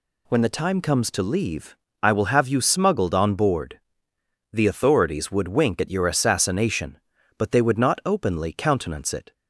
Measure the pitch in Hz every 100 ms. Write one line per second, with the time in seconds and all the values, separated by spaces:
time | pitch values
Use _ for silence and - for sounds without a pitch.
0 | _ _ _ 120 117 - 170 190 156 135
1 | 113 - 95 175 131 76 - - _ _
2 | 104 101 98 139 127 139 - 185 190 135
3 | 90 92 104 98 104 85 65 - _ _
4 | _ _ _ _ _ 107 104 - 127 143
5 | 82 76 - 98 90 110 143 87 - 92
6 | 87 82 117 92 - 92 113 - 76 -
7 | _ _ _ _ 110 123 117 107 127 -
8 | - 202 101 82 82 - 151 135 - 76
9 | - 71 - _